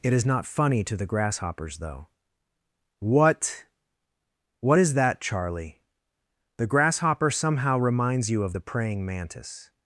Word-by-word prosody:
It 125 -1 +1
is 125 -2 +2
not 130 -1 0
funny 140 -8 +1
to 105 - -5
the 100 - -5
grasshoppers, 90 -8 -4
though. 80 -3 -12 0.9
What 145 +9 +3 0.9
What 140 +8 +5
is 180 -6 +5
that, 130 -2 +2
Charlie? 85 -3 -6 0.7
The 115 - -3
grasshopper 155 +3 +3
somehow 140 -3 0
reminds 125 -1 0
you 110 -2 0
of 95 -1 -5
the 95 - -6
praying 105 0 -5
mantis? 90 -3 -10
120 Hz, 135 wpm, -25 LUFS, 95-135 Hz, 0.9 s, What